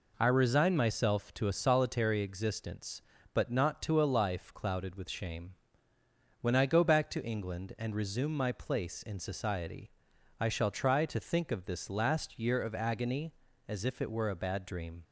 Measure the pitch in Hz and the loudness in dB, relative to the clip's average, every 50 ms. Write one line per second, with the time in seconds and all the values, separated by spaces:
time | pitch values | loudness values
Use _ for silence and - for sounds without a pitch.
0 | _ _ _ - 113 120 127 131 131 120 120 143 160 190 185 151 117 113 - - | _ _ _ 0 2 4 4 4 4 4 4 4 4 4 4 4 2 2 2 2
1 | 123 107 104 101 - - - - 113 101 98 - - 135 127 131 131 120 - 123 | 2 2 2 0 -2 -8 -4 -2 0 0 0 2 2 4 4 4 4 2 0 0
2 | 113 110 107 104 104 98 95 90 110 110 101 - - 92 90 - - - - - | 0 2 2 0 -2 -4 -4 -2 -2 -2 -2 -2 -8 -10 -10 -10 -12 -14 -14 -14
3 | _ _ _ - _ - _ 113 101 - 120 127 139 151 - - - - 156 156 | _ _ _ -20 _ 0 _ 0 2 2 2 2 2 2 0 -2 -2 2 4 4
4 | 151 143 131 117 104 92 92 87 - - - - - 101 92 92 92 95 90 98 | 4 4 4 2 2 2 0 -4 -6 -12 -12 -4 -2 -2 -2 0 -4 -6 -8 -8
5 | 90 - - - 101 87 82 82 85 90 90 _ _ _ _ _ _ _ _ _ | -8 -8 -8 -6 -6 -6 -6 -8 -10 -12 -16 _ _ _ _ _ _ _ _ _
6 | _ _ _ _ _ _ _ _ - 120 123 131 139 135 165 165 175 156 156 156 | _ _ _ _ _ _ _ _ 0 2 4 4 4 6 4 4 6 6 4 4
7 | 156 - - 160 - 117 110 104 95 90 87 90 95 92 - - 113 113 104 107 | 4 0 -6 -6 -4 -2 -4 -2 -2 -4 -4 -4 -6 -8 -8 -6 -4 -2 0 -2
8 | 107 98 98 120 135 151 156 143 131 127 120 - - - 147 113 90 85 - - | -2 -2 -2 -2 -2 0 0 0 -2 -2 -2 -4 -4 -2 -2 -2 -2 -4 -8 -10
9 | - 113 104 95 - - 98 - - 107 101 90 85 82 98 95 101 - - _ | -8 -8 -8 -6 -6 -8 -8 -4 -2 -2 -2 -2 -2 -6 -8 -10 -12 -16 -20 _
10 | _ _ _ _ _ _ _ _ 113 113 - - 120 104 - - - 135 131 147 | _ _ _ _ _ _ _ _ -2 -2 2 2 0 0 0 0 2 2 4 2
11 | 160 156 - 113 - - - 170 165 - 120 95 90 - 90 - - - 98 104 | 2 0 -2 -6 -2 0 -2 -2 0 0 -4 -4 -2 -6 -6 -6 -4 -4 -2 0
12 | 110 127 156 156 - - - - 113 117 123 127 98 113 107 107 113 117 117 101 | 2 2 0 0 -4 -8 -8 -4 0 0 0 0 0 -2 -4 -2 -2 -2 -2 -2
13 | 120 120 127 143 160 160 - - _ _ _ _ _ - 110 95 101 127 - - | -2 -2 -2 -4 -4 -8 -12 -16 _ _ _ _ _ -8 -6 -2 -2 -4 -2 -2
14 | 135 - 110 113 110 107 98 87 95 92 92 101 95 - 98 87 82 82 82 87 | -4 -4 -2 -2 -2 -2 -2 -2 -2 -2 -2 -4 -4 -4 -6 -6 -6 -6 -8 -12
15 | 82 _ | -14 _